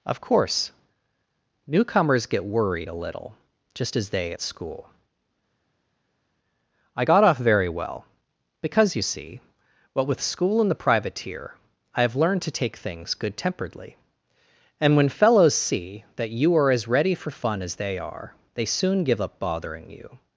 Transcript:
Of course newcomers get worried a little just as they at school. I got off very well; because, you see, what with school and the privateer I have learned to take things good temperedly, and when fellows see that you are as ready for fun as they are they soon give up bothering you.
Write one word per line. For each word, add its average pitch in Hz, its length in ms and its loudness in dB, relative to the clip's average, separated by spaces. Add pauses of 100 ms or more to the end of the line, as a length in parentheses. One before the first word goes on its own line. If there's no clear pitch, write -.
Of - 160 -4
course - 500 0 (960)
newcomers 156 580 2
get 98 180 -2
worried 95 460 -2
a 82 80 -10
little 85 400 -10 (400)
just - 200 -6
as 104 140 -2
they 87 240 -4
at 82 100 -10
school. - 500 -10 (2000)
I 127 100 0
got 180 200 6
off 160 120 6
very 107 320 4
well; 82 380 -8 (540)
because, 208 340 2
you 101 80 -2
see, 80 380 -8 (540)
what 135 120 0
with 143 140 -2
school 208 400 -2
and 202 100 2
the - 140 -4
privateer 95 720 -2 (400)
I 123 80 2
have 120 120 0
learned 170 280 0
to 156 80 -6
take - 260 -4
things 85 380 -8
good 107 240 -6
temperedly, - 580 -8 (800)
and 151 180 4
when 143 120 6
fellows 208 460 6
see 101 500 -6 (120)
that 117 120 -4
you 135 260 2
are 143 160 4
as 113 160 0
ready 156 280 2
for - 160 -8
fun 104 320 -4
as 87 140 -8
they 98 200 -4
are - 380 -10 (180)
they 113 140 -4
soon 185 360 0
give 117 180 0
up - 180 -4
bothering 82 500 -6
you. - 300 -18 (180)